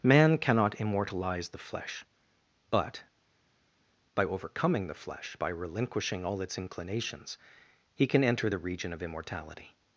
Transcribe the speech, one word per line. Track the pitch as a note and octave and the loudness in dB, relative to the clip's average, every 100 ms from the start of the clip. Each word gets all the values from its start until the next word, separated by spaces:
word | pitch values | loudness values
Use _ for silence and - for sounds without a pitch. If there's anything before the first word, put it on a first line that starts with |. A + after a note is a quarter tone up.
Man | B2+ C#3 D#3 D#3+ | 10 8 8 6
cannot | - A2+ G#2 - | 4 4 4 0
immortalize | G#2+ G2+ G2+ F#2 F#2 F2+ E2+ | -2 0 -2 -2 -2 -4 -6
the | F2+ | -12
flesh, | - - - - - _ _ _ _ _ _ | -10 -10 -10 -12 -16 _ _ _ _ _ _
but, | G#2+ D#2 - - _ _ _ _ _ _ _ _ _ _ | 0 0 -10 -20 _ _ _ _ _ _ _ _ _ _
by | - | -2
overcoming | F#2 F#2+ - - E3 C#3+ F2+ | -2 -2 -6 -2 0 0 -2
the | |
flesh, | D2 - D2 - - | -10 -12 -12 -14 -6
by | D#2 | -4
relinquishing | E2+ F2 F#2 B2 G#2+ - F#2+ | -4 -6 -4 -2 -2 -4 -4
all | F2+ G2+ | -4 -4
its | F#2 - | -6 -6
inclinations, | F#2 - F2 A2 - C#2+ C2+ - - - _ _ _ - | -8 -10 -6 -6 -6 -10 -14 -16 -18 -20 _ _ _ 0
he | C3+ | 4
can | - | 6
enter | B2+ A#2+ A2 | 4 2 0
the | F#2+ | -2
region | F2 F2+ F2+ | -4 -6 -6
of | E2 | -6
immortality. | E2+ D#2+ D#2+ F2 D#2 D#2 - _ _ | -6 -8 -8 -10 -10 -16 -20 _ _